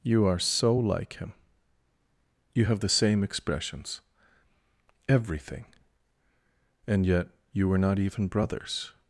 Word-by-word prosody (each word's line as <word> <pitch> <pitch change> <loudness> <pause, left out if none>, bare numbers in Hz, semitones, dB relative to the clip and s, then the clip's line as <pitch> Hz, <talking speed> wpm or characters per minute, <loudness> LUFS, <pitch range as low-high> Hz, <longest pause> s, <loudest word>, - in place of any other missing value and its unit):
You 115 -3 +3
are 90 -2 +2
so 115 +6 +3
like 115 -6 -1
him. - - -12 1.2
You 115 - +3
have 110 -2 0
the 100 - -2
same 105 0 +4
expressions 100 - -5 1.1
everything. 110 - -1 1.2
And 95 -2 +2
yet 90 -2 +1 0.2
you 95 -1 +1
were 95 0 +2
not 95 +1 +2
even 100 0 -2
brothers." 105 +4 -4
100 Hz, 120 wpm, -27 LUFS, 95-110 Hz, 1.2 s, same